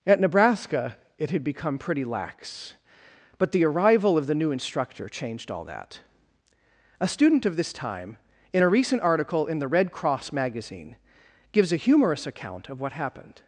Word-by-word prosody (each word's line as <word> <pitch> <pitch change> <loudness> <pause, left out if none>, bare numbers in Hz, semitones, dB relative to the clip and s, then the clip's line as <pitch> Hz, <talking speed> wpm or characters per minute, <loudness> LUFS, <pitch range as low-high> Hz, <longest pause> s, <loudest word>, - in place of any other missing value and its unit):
At 200 +1 +6
Nebraska 195 -3 +3 0.2
it 155 - -4
had 180 -7 -1
become 145 0 -4
pretty 140 0 -3
lax 120 - -9 0.7
but 185 - +1
the 175 -3 +4
arrival 195 +3 +4
of 140 - -6
the 155 - 0
new 155 0 0
instructor 130 -1 -5
changed 115 -2 -9
all - - -7
that. - - -14 1.0
A 185 - 0
student 295 +5 +4
of 205 -6 0
this 170 -1 -3
time, 100 +3 -9 0.4
in 185 -1 +4
a 180 - +7
recent 245 +5 +3
article 165 -2 +1
in 160 -2 -4
The 135 - -3
Red 180 +3 +2
Cross 135 +1 -3
Magazine, 115 - -6 0.6
gives 205 -4 +4
a 170 - +2
humorous 220 - +3
account 95 -8 -11
of 135 -1 -12
what 140 0 -4
happened. 140 -2 -9
155 Hz, 170 wpm, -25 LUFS, 135-190 Hz, 1.0 s, a